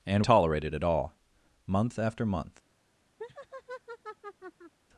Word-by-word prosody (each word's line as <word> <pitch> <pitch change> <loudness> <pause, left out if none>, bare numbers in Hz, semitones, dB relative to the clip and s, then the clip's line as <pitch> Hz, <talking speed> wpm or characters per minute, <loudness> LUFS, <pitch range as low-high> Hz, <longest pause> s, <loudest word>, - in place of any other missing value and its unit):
And 100 +2 +2
tolerated 75 -6 +4
it 75 - -6
all, 85 -1 -1 0.5
month 105 +5 -1
after 110 +2 -3
month. 105 - -4
95 Hz, 85 wpm, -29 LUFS, 80-110 Hz, 0.5 s, tolerated